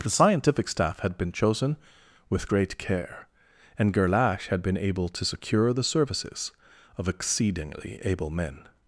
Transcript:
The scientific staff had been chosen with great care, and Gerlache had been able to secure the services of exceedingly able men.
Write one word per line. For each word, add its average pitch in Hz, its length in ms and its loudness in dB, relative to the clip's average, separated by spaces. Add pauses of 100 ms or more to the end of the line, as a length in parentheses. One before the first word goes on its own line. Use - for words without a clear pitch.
The 117 60 -4
scientific 151 580 4
staff - 340 0
had 90 140 -2
been 87 160 -2
chosen 110 460 2 (500)
with - 220 -2
great 98 300 2
care, - 500 -4 (500)
and 104 160 2
Gerlache 98 540 2
had 90 160 -2
been 95 140 0
able 92 320 -2
to - 160 -6
secure 113 480 0
the 123 100 0
services - 720 -2 (440)
of 90 120 -2
exceedingly - 960 -2
able 85 260 0
men. 78 380 -4 (200)